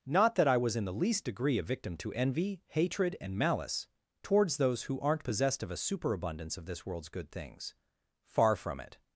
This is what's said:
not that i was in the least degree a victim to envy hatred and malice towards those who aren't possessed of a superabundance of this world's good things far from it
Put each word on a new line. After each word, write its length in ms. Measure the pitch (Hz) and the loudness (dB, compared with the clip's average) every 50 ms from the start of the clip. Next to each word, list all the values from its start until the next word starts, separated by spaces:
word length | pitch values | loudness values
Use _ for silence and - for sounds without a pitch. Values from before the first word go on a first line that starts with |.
| _ | _
not 300 | 131 147 185 214 226 226 | 2 4 4 4 4 4
that 120 | - 156 | 4 4
i 100 | 143 127 | 6 6
was 180 | 120 123 120 104 | 4 4 2 0
in 100 | 117 104 | 0 -2
the 80 | 95 90 | -2 -2
least 320 | 110 165 233 220 - _ | 0 0 0 0 -2 _
degree 340 | 131 98 98 123 147 131 | -6 -4 0 0 2 2
a 60 | 101 82 | 2 0
victim 340 | 95 127 - - 98 85 | -2 -4 -4 -2 -6 -6
to 160 | 80 - 110 - | -4 -6 -6 -2
envy 480 | 117 127 135 123 151 185 208 196 170 _ | 0 0 0 0 0 -2 -2 -4 -8 _
hatred 500 | _ - 156 170 185 - - 185 175 175 - | _ 0 0 0 0 0 0 0 -2 -2 -4
and 180 | - 98 95 | -6 -4 -2
malice 500 | 98 135 170 143 92 71 60 - - - _ _ _ _ _ _ _ | 0 0 0 0 0 -2 -6 -6 -8 -8 _ _ _ _ _ _ _
towards 360 | - - 196 208 208 170 - | -2 2 4 4 4 4 2
those 260 | - 139 131 123 - - | 2 2 2 2 0 -2
who 160 | - 135 - | -4 -4 -2
aren't 260 | - 147 160 156 | 0 0 0 0
possessed 400 | - - 110 98 135 135 123 - | -2 -4 0 2 2 0 0 -2
of 80 | 113 85 | -4 -6
a 60 | 87 | -6
superabundance 800 | - - - 202 175 - 139 104 90 87 85 80 78 80 82 - | -6 -4 -4 -4 -2 0 -2 -2 0 -2 -4 -4 -6 -6 -8 -8
of 80 | - 82 | -8 -8
this 200 | 87 87 - - | -8 -8 -8 -6
world's 240 | 101 90 85 80 - | -6 -6 -6 -8 -8
good 220 | - 92 82 - | -8 -10 -10 -8
things 440 | - 92 78 65 52 - - - - _ _ _ _ _ _ _ _ _ _ | -8 -10 -10 -10 -12 -12 -12 -12 -14 _ _ _ _ _ _ _ _ _ _
far 320 | _ - - 117 110 107 | _ 2 4 6 6 4
from 240 | - - 85 73 65 | 2 -2 -6 -6 -6
it 180 | - - - _ _ _ _ | -8 -12 -16 _ _ _ _